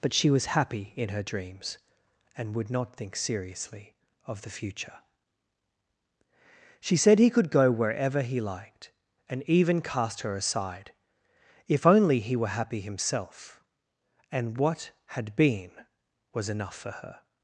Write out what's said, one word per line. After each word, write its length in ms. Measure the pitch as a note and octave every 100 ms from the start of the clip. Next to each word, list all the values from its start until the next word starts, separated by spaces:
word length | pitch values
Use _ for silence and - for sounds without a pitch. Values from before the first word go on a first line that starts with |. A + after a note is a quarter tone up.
But 120 | -
she 160 | - D#3
was 280 | C3+ - D#3+
happy 360 | C#3 A2 G2
in 140 | - G#2+
her 140 | G#2
dreams 540 | G2+ G#2 F#2 F#2 - - _ _ _ _ _
and 200 | - A2
would 140 | A2 G#2+
not 260 | B2+ B2
think 200 | - G2
seriously 800 | - - A2 F#2 F2+ - G#2 G2+ _ _ _
of 160 | - G#2
the 80 | G#2+
future. 480 | - G#2+ - - - _ _ _ _ _ _ _ _ _ _ _ _ _ _ _ - - _
She 180 | - E3+
said 220 | G#3 G#3+
he 120 | A#3
could 220 | A#3+ E3+
go 180 | D3 C3
wherever 520 | A#2 A2 A2 C3+ C#3+
he 180 | B2 B2+
liked 520 | G#2 F#2 G2+ _ - _ _ _ _
and 160 | B2+ D3
even 360 | E3+ F3 E3+
cast 400 | - C3 A2+ -
her 120 | A2
aside, 580 | G2 - A2 F#2+ F2+ - _ _ _ _ _ _ _ -
if 180 | D3 E3
only 340 | G#3 F#3+ C3
he 160 | G#2 B2
were 120 | A2
happy 320 | G2+ A2 A2+
himself, 840 | F#2+ G2 - B2 F#2 - - - _ _ _ _ _ _ _
and 260 | C3 A#2 A#2
what 340 | D3 D#3+ - _ _
had 280 | - G#2+ G#2
been 360 | D3+ G#2+ F#2 - - _ _ _ _
was 160 | A#2 G#2
enough 280 | G#2+ G2 -
for 160 | A2+
her. 280 | - F2+ - _ _